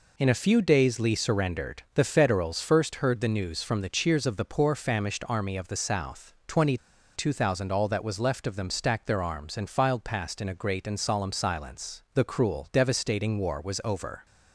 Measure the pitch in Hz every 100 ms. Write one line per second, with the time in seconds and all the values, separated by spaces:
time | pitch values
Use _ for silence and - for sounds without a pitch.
0 | _ _ 131 120 190 233 180 143 131 113
1 | 113 107 - 101 92 82 65 - _ -
2 | 135 - 143 98 82 - - 160 151 -
3 | 135 117 117 107 90 80 - 110 95 -
4 | 170 156 131 98 101 - 147 147 - 110
5 | 101 - - 113 98 95 92 101 - 101
6 | 69 - - _ - - 147 127 _ _
7 | _ - 151 139 107 90 95 95 104 101
8 | 107 95 123 131 127 98 92 - 135 113
9 | - 104 87 78 73 - 101 - 131 127
10 | - 107 85 - 98 90 104 92 107 104
11 | - 104 95 - 98 82 71 - - -
12 | _ - 123 - 113 71 67 135 131 123
13 | - 104 107 104 92 73 90 98 117 98
14 | - - _ _ _